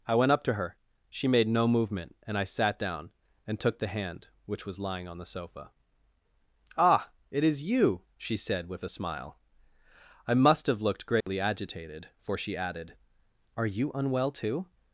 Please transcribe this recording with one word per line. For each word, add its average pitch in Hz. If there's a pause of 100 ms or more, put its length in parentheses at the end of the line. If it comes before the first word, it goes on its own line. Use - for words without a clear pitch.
I 117
went 127
up 143
to 123
her; 92 (340)
she -
made 120
no 117
movement, 107 (100)
and 107
I 101
sat 104
down 85 (340)
and 110
took 117
the 110
hand 95 (200)
which 101
was 92
lying 92
on 87
the 87
sofa. 85 (1040)
"Ah! 165 (180)
it 143
is 151
you," 160 (160)
she -
said, 90
with 90
a 87
smile. 78 (880)
I 120
must 143
have 113
looked 104
greatly 101
agitated, 90 (100)
for 98
she 95
added: 85 (640)
"Are 113
you 110
unwell, 135
too?" 135 (260)